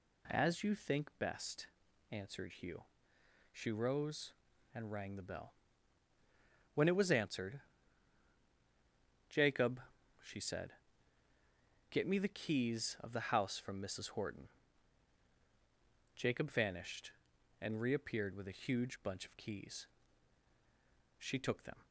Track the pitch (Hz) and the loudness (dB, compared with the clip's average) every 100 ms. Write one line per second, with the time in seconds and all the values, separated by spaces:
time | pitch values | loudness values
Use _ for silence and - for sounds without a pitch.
0 | _ _ - 110 156 170 208 208 - 143 | _ _ -2 2 4 2 0 0 0 0
1 | 151 - 95 - - - - _ _ _ | 0 -2 -2 -2 -8 -8 -12 _ _ _
2 | _ 107 98 - 98 - 90 80 - _ | _ -8 -6 -8 -8 -6 -6 -8 -12 _
3 | _ _ - - - - 120 107 120 143 | _ _ -20 -20 -18 -4 -2 2 2 2
4 | 147 151 - - _ - - 123 110 104 | 0 -4 -10 -14 _ -20 -12 -8 -4 -4
5 | 98 98 90 82 - - _ _ _ _ | -4 -6 -6 -8 -8 -16 _ _ _ _
6 | _ _ _ _ - - _ - 156 180 | _ _ _ _ -20 -20 _ 4 6 6
7 | 185 131 101 - 95 139 - _ _ _ | 6 4 4 -2 -6 -8 -14 _ _ _
8 | _ _ _ _ _ _ _ _ _ _ | _ _ _ _ _ _ _ _ _ _
9 | _ _ _ - 143 139 123 127 - - | _ _ _ 6 6 6 4 2 -10 -20
10 | - - - 104 - 90 90 - _ _ | -20 -20 -10 -6 -4 -4 -6 -12 _ _
11 | - _ _ _ _ _ _ _ _ - | -20 _ _ _ _ _ _ _ _ 2
12 | 135 196 202 - - 143 120 113 - - | 4 2 2 -2 2 4 4 0 -2 -6
13 | - 117 - 117 95 - - 98 98 - | -4 -2 4 4 4 -4 -6 -6 -6 -6
14 | - - 92 62 67 - _ _ _ _ | -4 -2 -4 -6 -16 -20 _ _ _ _
15 | _ _ _ _ _ _ _ _ _ _ | _ _ _ _ _ _ _ _ _ _
16 | _ - 120 120 156 - 104 90 - - | _ 0 2 2 0 2 2 0 -8 -10
17 | - - _ _ _ _ 110 110 120 147 | -12 -18 _ _ _ _ -4 0 2 0
18 | - 113 101 95 95 - - 120 123 - | 0 -2 -2 -4 -8 -6 0 0 0 -2
19 | 101 95 - - - 101 - - - _ | -4 -4 -10 -10 -8 -8 -8 -12 -12 _
20 | _ _ _ _ _ _ _ _ _ _ | _ _ _ _ _ _ _ _ _ _
21 | _ _ - 131 131 - - - - | _ _ -4 0 0 -2 -6 -14 -20